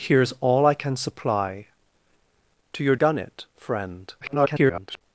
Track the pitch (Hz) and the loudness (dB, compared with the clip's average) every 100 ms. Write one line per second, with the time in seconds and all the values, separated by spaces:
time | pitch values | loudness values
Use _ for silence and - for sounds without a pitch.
0 | - 135 120 - 131 127 147 143 143 127 | 4 4 4 0 0 4 4 2 -4 -6
1 | - - 131 104 95 95 104 _ _ _ | -8 -6 -2 -2 -2 -6 -18 _ _ _
2 | _ _ _ _ _ _ _ - 139 131 | _ _ _ _ _ _ _ -4 0 4
3 | 151 147 95 - - _ - 110 95 90 | 2 0 -8 -16 -20 _ -4 -4 -4 -10
4 | 95 - - 143 139 147 135 87 98 - | -18 -18 -6 0 0 2 0 0 -14 -20
5 | _ | _